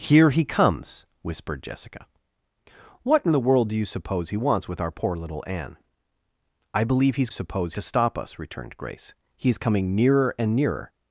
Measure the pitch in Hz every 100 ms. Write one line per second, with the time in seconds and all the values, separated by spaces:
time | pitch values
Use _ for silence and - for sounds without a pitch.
0 | - 151 160 135 156 - 147 71 - -
1 | _ _ 87 82 - 71 58 - - -
2 | - _ _ _ _ _ _ - - -
3 | 240 294 180 147 123 131 110 110 104 95
4 | - 95 85 104 131 107 - 87 85 -
5 | 104 87 80 78 - 92 73 78 _ _
6 | _ _ _ _ _ _ _ 104 113 131
7 | 135 131 120 - 95 98 87 104 - 120
8 | 120 - - - 76 - 58 - 62 -
9 | - _ _ _ 131 113 120 104 95 98
10 | 123 139 131 - 110 117 139 71 - _
11 | _